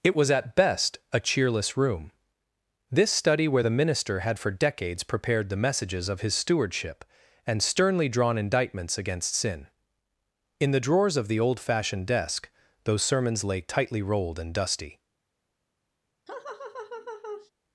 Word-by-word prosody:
It 180 +1 +4
was 145 -2 +4
at 130 -4 0
best - - +3 0.2
a - - +3
cheerless 120 -6 +1
room; 120 - -1 0.8
this 210 - +4
study 155 -1 +3
where 130 -3 +3
the 115 0 +1
minister 140 -10 +1
had 115 +2 -2
for 105 - -3
decades 90 -6 -1
prepared 110 +1 -2
the 100 - -4
messages 100 -6 -2
of 100 -1 -4
his 105 -3 0
stewardship 145 - -1 0.4
and 110 -4 +1
sternly 185 - +3
drawn 120 -2 +1
indictments 105 -4 -1
against 90 -3 -3
sin. 85 - -1 0.9
In 145 - +3
the 135 -2 +2
drawers 180 +7 +3
of 120 -7 -1
the 110 0 0
old 120 -1 +1
fashioned 105 -5 -2
desk - - -1 0.4
those 105 -2 0
sermons 120 -6 +1
lay 95 -2 -2
tightly 110 +3 -2
rolled 95 -5 -3
and 80 0 -9
dusty. - - -3
115 Hz, 140 wpm, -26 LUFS, 100-135 Hz, 0.9 s, It